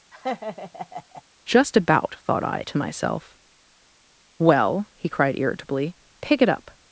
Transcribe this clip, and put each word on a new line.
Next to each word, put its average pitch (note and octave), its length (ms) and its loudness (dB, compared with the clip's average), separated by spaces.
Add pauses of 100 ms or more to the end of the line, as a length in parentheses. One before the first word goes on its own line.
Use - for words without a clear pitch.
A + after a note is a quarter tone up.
(1500)
"Just B3 300 4
about," - 380 2
thought - 300 -4
I - 200 -4
to - 160 -4
myself. - 580 -6 (1000)
"Well," E3 560 4
he - 140 -6
cried C#3 300 0
irritably, C#3 560 -4 (260)
"pick - 200 0
it A3 80 6
up. - 220 -4 (200)